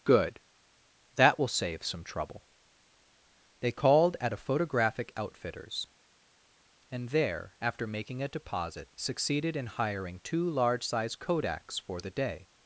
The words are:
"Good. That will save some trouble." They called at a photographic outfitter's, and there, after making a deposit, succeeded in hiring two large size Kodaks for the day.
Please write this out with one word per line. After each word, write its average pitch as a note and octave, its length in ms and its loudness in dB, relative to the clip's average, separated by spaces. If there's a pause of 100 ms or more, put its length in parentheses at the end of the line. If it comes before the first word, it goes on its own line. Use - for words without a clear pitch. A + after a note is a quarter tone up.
"Good. G#2+ 360 6 (760)
That C3 220 8
will C#3 100 0
save E2 360 -4
some E2+ 200 -8
trouble." - 400 -8 (1160)
They B2 120 0
called D3+ 480 6
at A#2 140 -2
a G#2 40 -6
photographic B2+ 800 0
outfitter's, - 720 -8 (1040)
and B2 200 -6
there, G2+ 500 -2
after A#2 260 -4
making G#2+ 340 -6
a C#3 80 -4
deposit, E2+ 680 -6
succeeded D3 580 -2
in C3+ 120 -4
hiring G2+ 540 -4
two E3+ 300 -2
large B2 340 2
size A#2 300 -2
Kodaks - 640 -2
for F2+ 220 -6
the F#2+ 100 -6
day. G#2 380 -4 (180)